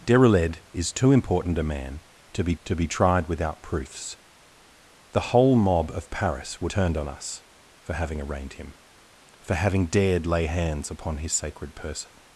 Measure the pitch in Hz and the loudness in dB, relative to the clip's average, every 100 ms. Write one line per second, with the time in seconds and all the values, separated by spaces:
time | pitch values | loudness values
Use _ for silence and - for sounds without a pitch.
0 | - 123 127 98 82 82 - 92 85 - | 4 6 8 6 2 -4 -10 -6 -6 2
1 | 131 135 - 90 87 82 78 71 67 69 | 4 4 4 0 0 -2 -2 -4 -8 -14
2 | - _ _ - 85 85 - 85 82 - | -16 _ _ -4 -2 -2 -4 -2 -2 2
3 | 95 90 82 82 80 - - 80 65 - | 4 4 0 -4 -4 -6 -8 -8 -8 -14
4 | - - _ _ _ _ _ _ _ _ | -16 -16 _ _ _ _ _ _ _ _
5 | _ 101 - 120 131 123 98 87 78 90 | _ -4 2 4 6 6 4 2 0 -6
6 | - - 95 67 - - 85 104 90 80 | -10 -4 -4 -4 -10 -8 -4 0 0 0
7 | 71 65 - - _ _ _ _ - 80 | -6 -10 -14 -14 _ _ _ _ -10 -6
8 | 80 76 71 71 67 - 69 - _ _ | -6 -6 -8 -8 -10 -14 -18 -20 _ _
9 | _ _ _ _ - 80 101 95 85 101 | _ _ _ _ -6 -2 0 0 2 2
10 | 98 90 82 85 82 85 82 73 73 - | 2 0 0 0 0 -2 -2 -4 -8 -10
11 | - 76 82 - 76 - 73 - 80 76 | -8 -6 -4 -6 -6 -10 -16 -12 -12 -12
12 | - - _ | -14 -20 _